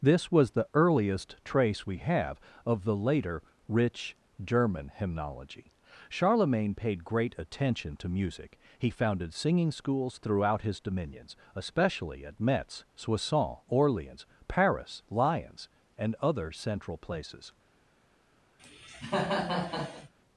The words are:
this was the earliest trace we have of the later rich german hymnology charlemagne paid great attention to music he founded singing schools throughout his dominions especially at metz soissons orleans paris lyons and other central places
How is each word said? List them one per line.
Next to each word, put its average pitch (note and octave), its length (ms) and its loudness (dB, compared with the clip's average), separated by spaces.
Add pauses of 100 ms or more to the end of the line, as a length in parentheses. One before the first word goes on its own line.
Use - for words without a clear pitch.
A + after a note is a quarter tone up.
this D#3 280 4
was D3+ 200 6
the - 220 2
earliest B2+ 640 2 (100)
trace A#2 400 2
we F#2+ 140 -4
have A2 400 -2 (260)
of A2 200 0
the A2 100 2
later G2+ 480 -2 (240)
rich A#2 500 0 (260)
german F#2 460 2
hymnology D2 840 -6 (380)
charlemagne D3 640 2
paid G2+ 300 -4
great A2+ 340 -2
attention - 600 -2
to - 120 -6
music F2+ 480 -2 (220)
he B2 100 0
founded F#2+ 420 0
singing E3 400 2
schools C3+ 460 -2
throughout G#2 460 2
his G#2 160 -2
dominions E2 560 -6 (200)
especially F#2 680 -2
at D2 140 -16
metz A2+ 440 0 (120)
soissons A2 720 -2
orleans A#2 580 0 (220)
paris - 640 0
lyons B2+ 580 -2 (280)
and A2 220 -2
other A#2 320 0
central F#2+ 460 -6
places - 560 -10 (2750)